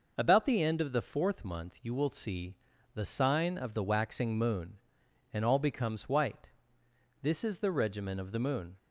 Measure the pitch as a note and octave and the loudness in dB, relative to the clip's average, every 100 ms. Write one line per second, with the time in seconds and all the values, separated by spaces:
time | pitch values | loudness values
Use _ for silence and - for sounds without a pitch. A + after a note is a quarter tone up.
0 | _ - A#2+ G3+ B3 A3+ D#3 D#3+ D3 B2 | _ -2 6 6 6 2 2 2 2 0
1 | - D3 F#3 - F#2+ E2+ E2+ - A#2 B2 | 0 0 0 -2 -4 -6 -6 -10 -6 -2
2 | C#3+ - - F2+ F2+ - _ _ _ - | -2 -2 -6 -4 -6 -12 _ _ _ -6
3 | G2+ - C3+ D3+ E3+ F3+ B2 G#2+ G2 G#2+ | -4 2 2 2 0 -2 -4 -2 0 0
4 | A2 - A#2 A2 A#2 G2+ E2+ G2+ _ _ | 0 -2 -2 2 0 0 -6 -12 _ _
5 | _ _ _ G#2+ A2+ C#3 C#3+ - A#2+ A2 | _ _ _ -2 2 2 2 0 -4 -4
6 | - C#3+ C3 - - _ _ _ _ _ | -2 0 0 -6 -20 _ _ _ _ _
7 | _ _ C#3 E3 A3+ F#3+ G3+ D#3+ G#2+ G2+ | _ _ -2 -2 -2 -2 0 2 0 0
8 | G2 F#2+ F#2+ A2+ C3 B2+ F2 F#2+ _ | -4 -4 -4 -2 0 -2 -6 -14 _